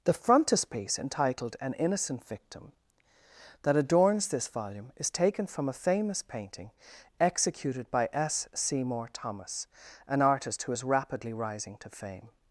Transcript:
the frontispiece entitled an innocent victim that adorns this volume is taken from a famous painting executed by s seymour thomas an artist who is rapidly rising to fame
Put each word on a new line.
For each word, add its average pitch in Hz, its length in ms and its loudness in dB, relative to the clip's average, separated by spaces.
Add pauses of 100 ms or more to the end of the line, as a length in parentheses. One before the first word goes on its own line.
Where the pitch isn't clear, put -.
the 175 80 6
frontispiece 233 840 4
entitled 131 640 -2
an 131 140 -4
innocent 165 500 -2
victim - 460 -12 (880)
that 143 140 2
adorns 180 540 4
this 127 180 -2
volume 104 480 -8
is 151 140 -4
taken 196 360 2
from 143 220 -2
a 127 60 -4
famous 202 480 0
painting 104 480 -10 (480)
executed 135 720 0
by 120 220 2
s 151 420 -2
seymour 123 580 -2
thomas - 540 -8 (400)
an 139 160 2
artist 135 400 2
who 131 100 -4
is 120 120 -2
rapidly 131 500 0
rising 107 460 -8
to - 100 -16
fame 101 400 -12 (220)